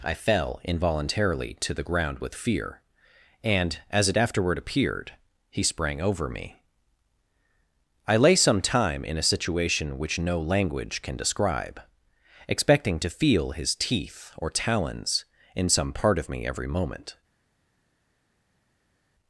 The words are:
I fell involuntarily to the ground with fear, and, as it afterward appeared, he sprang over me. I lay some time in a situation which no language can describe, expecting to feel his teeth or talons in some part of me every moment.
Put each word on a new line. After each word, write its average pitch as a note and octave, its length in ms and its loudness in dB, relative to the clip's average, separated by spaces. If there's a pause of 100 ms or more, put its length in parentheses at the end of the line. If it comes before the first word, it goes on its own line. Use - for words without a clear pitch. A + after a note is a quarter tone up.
I D2+ 100 -2
fell D#2+ 500 0
involuntarily D#2+ 960 0
to - 140 -4
the D2 100 -4
ground D#2 360 -2
with B1 140 -8
fear, D2 480 -4 (640)
and, F#2 360 0 (120)
as G2+ 180 2
it F#2 80 0
afterward G2+ 400 0
appeared, B1+ 560 -4 (360)
he - 140 -4
sprang D2 380 -2
over E2+ 280 0
me. G1+ 260 -10 (1500)
I A2 100 4
lay D#3 180 8
some A#2 260 4
time E2 440 0
in D#2+ 120 -4
a D#2 60 -2
situation E2+ 760 0
which D#2 180 -2
no F2 240 0
language D#2 600 -2
can C2 160 -8
describe, A#1 600 -2 (680)
expecting G#2+ 520 4
to F2 100 -2
feel E2+ 440 2
his C#2 240 -4
teeth - 600 -6
or D#2+ 120 -4
talons D2 760 -2 (280)
in F#2 140 2
some C#2 240 2
part G2+ 260 4
of D2+ 120 -4
me A#1+ 180 -6
every B1+ 200 -4
moment. D#2 500 -4 (2000)